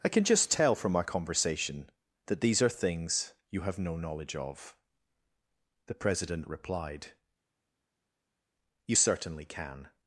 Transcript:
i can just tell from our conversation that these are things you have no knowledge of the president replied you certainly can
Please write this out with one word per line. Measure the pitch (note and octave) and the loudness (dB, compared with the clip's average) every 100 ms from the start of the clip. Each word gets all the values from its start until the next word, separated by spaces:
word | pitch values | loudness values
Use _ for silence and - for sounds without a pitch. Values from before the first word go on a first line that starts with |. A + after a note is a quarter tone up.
i | G3 | 4
can | A3+ | 4
just | G3+ A#3 - | 6 4 4
tell | - D3+ | 4 6
from | A2 G#2 | 4 2
our | F2+ | 2
conversation | E2+ F2+ E2+ E2 E2 D#2+ - C#2+ C#2+ _ _ _ - | 2 -2 -2 0 0 0 -4 -6 -12 _ _ _ -4
that | G2+ | 2
these | A#2+ A2 | 2 4
are | B2 | 2
things | - F#2 E2+ E2 - - _ _ | 2 -2 -2 -2 -4 -4 _ _
you | F#2+ | -4
have | F#2 F#2 | -4 -4
no | F2+ E2 | -4 -4
knowledge | E2 D#2 D2+ | -6 -6 -8
of | D2+ C2+ C#2+ - _ _ _ _ _ _ _ _ _ _ _ - | -6 -8 -10 -18 _ _ _ _ _ _ _ _ _ _ _ -14
the | |
president | - G#2 F#2 E2+ E2 D#2 | -2 0 0 -2 -6 -6
replied | D#2 - F2+ D#2 D2+ - _ _ _ _ _ _ _ _ _ _ _ _ _ _ _ _ _ - | -12 -6 -6 -6 -10 -14 _ _ _ _ _ _ _ _ _ _ _ _ _ _ _ _ _ 0
you | |
certainly | A2 - F#2 F2+ D#2 | 4 4 2 -4 -10
can | D2+ - D2 C2+ C#2+ _ | -12 -10 -10 -10 -16 _